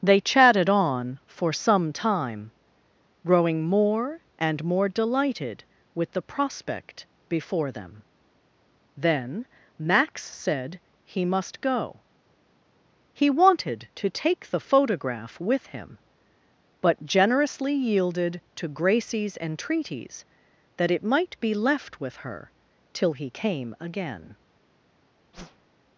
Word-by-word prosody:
They 195 +1 +7
chatted 240 -4 +7
on 135 -10 +1
for 170 -3 -2
some 175 -2 +2
time, 125 - -2 0.7
growing 170 -2 +3
more 215 - +1 0.2
and 155 -1 -1
more 180 +4 +1
delighted 225 - -2 0.3
with 170 0 -3
the 185 - -3
prospect 280 +10 -6 0.2
before 165 -2 -2
them; 105 -1 -15 0.9
then 150 - -1 0.3
Max 185 - +2
said 145 +5 -5 0.2
he 185 -2 -4
must 190 +1 -2
go. 260 -1 -2 1.1
He 285 0 +3
wanted 285 - +4
to 195 - -2
take 320 - -2
the - - -1
photograph 145 - +1
with 245 +10 -1
him, - - -14 0.8
but 170 -4 +2
generously 265 - +3
yielded 180 -8 0 0.2
to 165 - -6
Gracie's 205 +6 0
entreaties 165 - -6 0.5
that 175 0 +1
it 175 0 0
might 285 - +1
be 225 -2 0
left 260 +7 -1
with - - -8
her - - -12 0.4
till 180 -5 +1
he 140 -2 -9
came 135 - -4
again. 165 - -9
185 Hz, 110 wpm, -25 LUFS, 155-230 Hz, 1.1 s, They